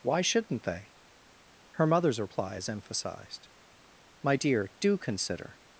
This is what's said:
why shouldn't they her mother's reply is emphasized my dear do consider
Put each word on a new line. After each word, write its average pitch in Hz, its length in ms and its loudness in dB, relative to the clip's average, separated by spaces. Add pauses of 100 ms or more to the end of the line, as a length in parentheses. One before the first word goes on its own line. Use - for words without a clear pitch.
why 147 200 2
shouldn't 180 420 0
they 92 320 -6 (760)
her 160 160 2
mother's 160 320 4
reply 101 380 -4
is 92 140 -8
emphasized - 800 -10 (720)
my 139 140 4
dear 127 360 2 (100)
do 202 180 4
consider - 640 -6 (180)